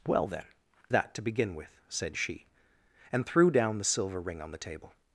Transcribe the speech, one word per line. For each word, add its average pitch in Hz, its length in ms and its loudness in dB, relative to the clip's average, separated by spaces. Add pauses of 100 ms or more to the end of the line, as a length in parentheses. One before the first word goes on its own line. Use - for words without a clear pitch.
"Well, - 200 2
then, 85 180 -6 (460)
that - 220 0
to 117 80 -10
begin 107 320 0
with," - 360 -14
said 80 260 -6
she, - 300 -6 (680)
and 123 140 0
threw 175 240 6
down 113 280 4
the 101 60 -4
silver 95 380 -2
ring 85 180 -6
on 78 120 -10
the 80 120 -12
table. 82 300 -12 (200)